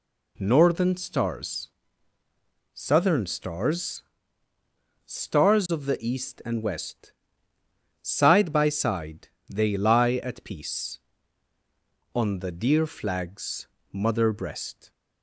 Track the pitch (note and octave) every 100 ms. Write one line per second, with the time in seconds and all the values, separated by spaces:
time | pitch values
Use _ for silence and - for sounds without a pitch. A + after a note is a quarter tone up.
0 | _ _ _ - G2 C3 E3+ E3+ F#3 F3+
1 | - C#3 F#2+ B1+ - - - _ _ _
2 | _ _ _ _ _ _ _ - - D#3
3 | F#3+ D3 F#2+ - F#2+ E2+ A#2 F3 - -
4 | _ _ _ _ _ _ _ _ _ _
5 | _ - - D3+ F3+ G#3+ F3+ D#3+ C#3 C3+
6 | A2+ C3 - - - A#2 G#2+ E2 - -
7 | - _ _ _ _ _ _ _ _ _
8 | - - C#3 F#3+ F3 D3 D3+ - B2 F#2
9 | D#2 D#2+ - _ - F#2+ A2 G2 G2+ A#2
10 | A#2+ B2 B2+ - - - - - - -
11 | _ _ _ _ _ _ _ _ _ _
12 | _ B2 G#2+ G2 F#2 F2 A#2 D3+ D#3+ -
13 | G#2 F#2 F2+ G2 - - - _ _ G2+
14 | G#2+ A2+ A2+ G#2 F2 - - - - _
15 | _ _